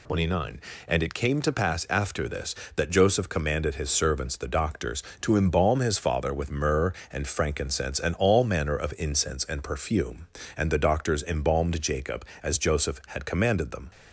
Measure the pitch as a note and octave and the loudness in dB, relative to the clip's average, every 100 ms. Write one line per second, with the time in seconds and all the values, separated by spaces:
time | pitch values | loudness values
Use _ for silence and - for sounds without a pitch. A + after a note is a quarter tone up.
0 | - D#2+ E2 F2 A#1 D2 - - - E2 | -2 0 2 0 -2 -10 -14 -16 0 2
1 | D#2+ - A#2+ D3 D3+ C3 F#2 E2+ - G2 | 2 2 2 2 0 0 0 0 0 0
2 | G#2 - B1+ G1+ - - - - D2 F#2 | 0 -2 -4 -4 -8 -10 -6 -2 2 6
3 | G2 G2 F#2 - D2+ D2+ D#2 C#2 C#2+ - | 6 4 0 -2 0 0 -2 -2 -2 2
4 | D#2+ D2 C2+ - B1 D#2+ D#2 - A#1 A#1+ | 2 0 -4 -6 -2 0 0 -4 -6 -6
5 | - - - G#2+ F#2+ F2 F#2+ C3 B2 G2 | -10 -6 2 4 6 6 4 4 0 0
6 | - B1+ C2+ C#2 C#2 D2 D2+ D2+ F2+ - | 0 0 -2 -4 -4 0 2 2 2 -2
7 | - C2 C#2+ - D#2 D2 C#2 - C2 C2+ | -10 -6 -4 -2 -2 -2 -4 -4 -4 -2
8 | E2+ E2 F#2+ A2 B2 E2+ D2 D2 D2+ - | -2 2 6 6 4 0 0 -2 -4 -4
9 | D#2 D2 - C2 - D2+ - D2 - G#2+ | -2 -2 -2 -6 -6 -6 -6 -8 0 0
10 | B1 A#1 E2 - - - D#2+ D#2 D2+ D#2 | 0 -6 -16 -16 -14 -4 0 2 2 2
11 | - D2+ - D#2 D2+ D#2+ E2+ D#2+ - C#2 | 0 -2 0 0 2 2 2 0 -2 -4
12 | C2 A1+ - - D2 C#2+ E2+ D#2 - C#2+ | -4 -8 -10 -8 -4 0 2 2 0 -4
13 | - - - F2 A#2 G2 C2 A#1+ C2+ - | -10 -10 -4 0 2 2 -2 -6 -12 -18
14 | - | -20